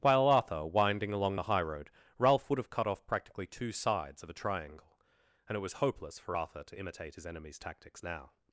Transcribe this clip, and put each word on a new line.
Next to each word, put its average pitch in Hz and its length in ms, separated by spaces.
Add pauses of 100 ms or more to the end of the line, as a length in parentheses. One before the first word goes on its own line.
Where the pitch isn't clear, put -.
While 135 260
Arthur 117 380
winding 101 480
along 98 240
the 92 80
high 101 180
road, 76 300 (260)
Ralph 135 320
would 143 80
have 127 140
cut 110 160
off 98 180
practically - 420
two 117 260
sides 78 500
of 82 60
a 85 40
triangle. 80 640 (500)
And 110 100
it - 20
was 95 140
hopeless - 460
for 90 180
Arthur 80 300
to - 140
imitate 90 380
his 80 120
enemy's 80 340
tactics - 420
now. 80 300 (200)